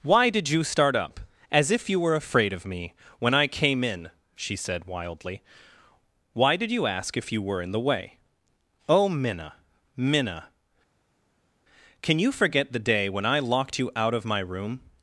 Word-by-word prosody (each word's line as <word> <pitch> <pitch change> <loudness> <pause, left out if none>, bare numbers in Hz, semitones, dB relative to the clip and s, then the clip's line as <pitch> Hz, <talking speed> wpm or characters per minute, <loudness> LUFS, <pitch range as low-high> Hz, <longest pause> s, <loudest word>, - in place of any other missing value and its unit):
"Why 235 +11 +6
did 215 -10 0
you 160 +2 +2
start 145 -3 +3
up, - - -3 0.3
as 150 -1 +5
if 230 +1 0
you 190 -2 +2
were 165 -2 +2
afraid 120 -9 +2
of 95 -1 -10
me, 90 -3 -9 0.3
when 120 +1 +2
I 145 +1 +6
came 135 -2 +1
in?" 90 -9 -5 0.2
she - - -5
said 90 -2 -5
wildly. 90 0 -9 0.9
"Why 135 +4 +5
did 230 0 -3
you 240 -2 0
ask 95 +4 -3
if 120 - -5
you 110 -1 -2
were 100 -2 -4
in 90 +1 -8
the 110 - -2
way? 135 +1 -2 0.7
Oh, 200 +1 +5
Minna! 115 - -4 0.4
Minna! 125 - 0 1.5
can 160 - +2
you 225 +11 +2
forget 145 - +1
the 120 - -2
day 105 -3 +2
when 100 +1 -4
I 145 +5 +3
locked 130 0 -1
you 125 -2 -2
out 115 +1 +1
of 115 - -4
my 105 -3 -1
room? 100 +7 -7
120 Hz, 180 wpm, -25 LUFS, 100-150 Hz, 1.5 s, Why